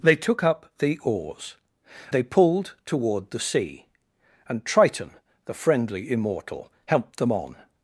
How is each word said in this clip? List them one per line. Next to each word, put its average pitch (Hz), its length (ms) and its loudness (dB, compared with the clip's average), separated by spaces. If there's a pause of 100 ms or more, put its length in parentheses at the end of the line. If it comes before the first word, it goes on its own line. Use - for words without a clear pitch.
They 160 120 6
took 226 280 -2
up 165 360 0
the 143 200 0
oars 85 580 -6 (540)
they 127 120 2
pulled 180 520 2 (100)
toward 110 460 -4
the - 80 -8
sea, 85 480 -4 (600)
and 117 180 -6
Triton, 139 460 2 (340)
the - 80 -10
friendly 117 580 0
immortal, 107 600 -4 (160)
helped 139 300 -2
them 120 140 0
on. 76 260 -4 (260)